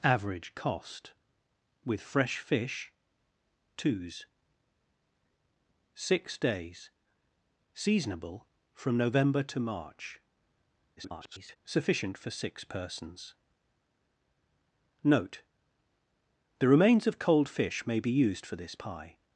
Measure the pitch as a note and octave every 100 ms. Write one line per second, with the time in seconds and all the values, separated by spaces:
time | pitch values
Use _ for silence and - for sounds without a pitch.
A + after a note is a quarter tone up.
0 | D3 B2 G2+ F#2 - - C#3+ E2+ - -
1 | - _ _ _ _ _ _ _ B2+ G#2
2 | - C#3+ B2+ - - C3+ B2 - - _
3 | _ _ _ _ _ _ _ - D#3+ G2+
4 | F2 - - _ _ _ _ _ _ _
5 | _ _ _ _ _ _ _ _ _ -
6 | - F3+ - - C3 F#2+ E2+ F2+ - _
7 | _ _ _ _ _ _ _ - - G#3+
8 | A#2+ F2 E2+ F#2+ _ _ _ - C3+ A#2+
9 | A#2+ C3+ C#3 C#3+ C#3 C3+ A#2 G2 D#2 -
10 | - - _ _ _ _ _ _ _ -
11 | - E2 - G2 - - - E3 D3 F3+
12 | G2 F#2+ B2 - F#2 - - F#2+ F2+ -
13 | E2 F2 - _ _ _ _ _ _ _
14 | _ _ _ _ _ _ _ _ _ _
15 | D3 C#3 F#2 - _ _ _ _ _ _
16 | _ _ _ _ _ _ B2+ C#3+ G3+ A#3
17 | A3 - - D#3 C#3+ - F#2+ - - A2+
18 | A#2 C3 A#2 F2+ - F2+ F2 - A2+ E2
19 | D#2+ _ _